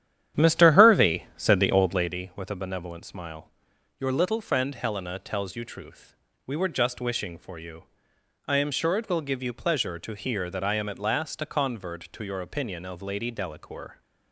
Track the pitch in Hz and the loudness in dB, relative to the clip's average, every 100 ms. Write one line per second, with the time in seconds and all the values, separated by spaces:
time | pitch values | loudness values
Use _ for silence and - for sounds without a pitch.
0 | _ _ _ - 160 - 170 151 226 175 | _ _ _ 2 4 8 8 10 10 10
1 | 95 82 - - - 98 95 95 95 95 | 6 4 -6 -4 4 6 6 4 4 2
2 | 87 90 87 - 92 95 92 92 87 85 | 0 -4 -8 -10 -8 -6 -4 -4 -6 -12
3 | - 98 85 78 - _ _ _ _ _ | -12 -12 -10 -12 -14 _ _ _ _ _
4 | 131 131 180 220 - 131 131 139 117 104 | -2 2 2 0 0 0 0 -2 -4 -4
5 | 90 92 - 104 98 - 117 - 73 - | -6 -8 -4 -4 -4 -8 -10 -12 -14 -18
6 | - _ _ _ - 151 185 139 123 - | -20 _ _ _ -8 -4 -2 0 -2 0
7 | 123 117 92 82 - 85 82 80 _ _ | -4 -4 -6 -10 -12 -12 -12 -14 _ _
8 | _ _ _ _ - 139 147 139 165 202 | _ _ _ _ -4 -2 0 -2 0 -2
9 | 220 170 139 131 127 120 170 156 98 85 | -2 -4 -2 -4 -4 -4 -2 -2 -2 -6
10 | - - 135 107 90 90 98 107 104 98 | -8 -8 -4 -4 -2 -2 -2 -2 -4 -4
11 | 107 131 156 - 151 - 139 113 92 85 | -2 -2 -4 -8 -4 -2 -2 -4 -8 -10
12 | - - 101 95 90 - 123 87 92 90 | -12 -10 -6 -6 -6 -6 -6 -8 -8 -8
13 | 98 101 117 113 90 76 - 78 - - | -6 -6 -6 -6 -8 -8 -12 -12 -12 -16
14 | _ _ _ | _ _ _